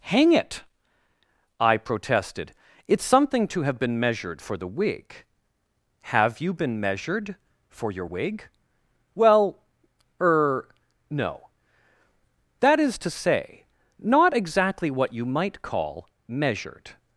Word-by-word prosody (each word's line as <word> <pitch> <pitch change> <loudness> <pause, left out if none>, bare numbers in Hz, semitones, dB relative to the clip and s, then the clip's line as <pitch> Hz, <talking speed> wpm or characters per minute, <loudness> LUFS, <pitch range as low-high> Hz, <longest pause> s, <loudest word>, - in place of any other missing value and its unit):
"Hang 300 - +5
it," 315 - 0 1.0
I - - +5
protested, - - -3 0.3
"it's - - +2
something 260 -4 +4
to 180 - -3
have 140 -4 -2
been 120 -3 -1
measured 100 - -2
for - - -7
the 90 - -9
wig." 90 - -5 0.8
"Have 110 +3 +1
you 185 +4 -2
been 120 - -4
measured 165 - -4 0.3
for 115 -3 -7
your 90 -2 -8
wig?" 135 - -7 0.7
"Well 215 -5 +6 0.6
er 155 -6 +3 0.4
no. - - -5 1.1
That 290 +5 +6
is 280 -8 +1
to 175 - -5
say, - - -2 0.3
not 290 - +5
exactly 190 -4 0
what 130 -2 -2
you 120 +1 -6
might 155 +10 -3
call 75 -1 -6 0.2
measured. 125 - -4
160 Hz, 120 wpm, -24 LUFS, -, 1.1 s, Well